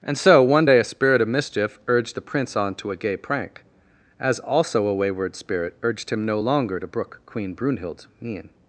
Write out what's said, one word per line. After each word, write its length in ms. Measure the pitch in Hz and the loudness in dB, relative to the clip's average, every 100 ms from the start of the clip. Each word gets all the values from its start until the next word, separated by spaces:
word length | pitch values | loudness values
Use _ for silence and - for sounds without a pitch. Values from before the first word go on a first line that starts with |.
And 140 | - 143 | -6 2
so 240 | 190 156 | 8 8
one 240 | 127 147 | 8 6
day 160 | 156 127 | 6 6
a 60 | |
spirit 360 | 107 - 135 127 | 4 0 2 2
of 80 | 110 | 2
mischief 520 | 131 139 104 107 - - | -2 -4 -4 -4 -6 -2
urged 260 | 120 113 | -2 -2
the 60 | - | -12
Prince 340 | - 147 123 | -6 -4 -2
on 200 | 110 101 | -2 -4
to 180 | 92 104 | -4 -8
a 40 | 92 | -4
gay 200 | 110 95 | -4 -4
prank, 480 | - 143 95 - _ _ _ _ _ _ | -6 -6 -6 -16 _ _ _ _ _ _
as 180 | 131 120 | -2 -2
also 480 | - 143 160 117 104 | 0 0 0 0 0
a 80 | |
wayward 400 | 98 98 95 92 | 0 -2 -2 -6
spirit 420 | - - 92 85 _ | -8 -6 -6 -6 _
urged 280 | 117 110 - | -6 -6 -6
him 140 | 110 | -4
no 140 | 110 107 | -2 -2
longer 420 | 110 147 113 92 | 0 -2 -2 -6
to 80 | |
brook 360 | 90 - 95 - - | -8 -8 -8 -14 -12
Queen 260 | 117 98 | -10 -8
Brunhild's 540 | 87 127 117 87 76 - _ | -6 -4 -4 -8 -12 -20 _
mien. 280 | 117 95 82 _ | -12 -12 -14 _